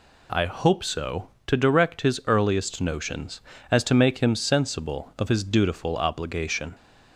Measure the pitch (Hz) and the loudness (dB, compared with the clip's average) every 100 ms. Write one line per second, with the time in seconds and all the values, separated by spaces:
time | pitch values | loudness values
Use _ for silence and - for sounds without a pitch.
0 | _ _ - 87 87 - 165 185 - - | _ _ -6 -4 -4 0 2 2 -2 -6
1 | 71 69 - _ - 131 135 151 170 - | -6 -8 -10 _ -2 2 4 4 0 0
2 | 135 123 - 110 101 98 - - 87 76 | -2 -2 2 2 4 0 -2 -4 -4 -2
3 | - 76 76 - - - - 123 - 123 | -6 -8 -10 -14 -18 -20 0 0 4 6
4 | 127 127 120 110 - 143 135 - 78 71 | 4 4 0 0 0 0 0 -4 -6 -8
5 | - - 104 110 98 110 95 85 85 80 | -10 -8 0 0 2 2 2 0 -4 0
6 | 80 80 82 87 78 - 80 - _ _ | -2 -2 -6 -4 -4 -4 -8 -12 _ _
7 | _ | _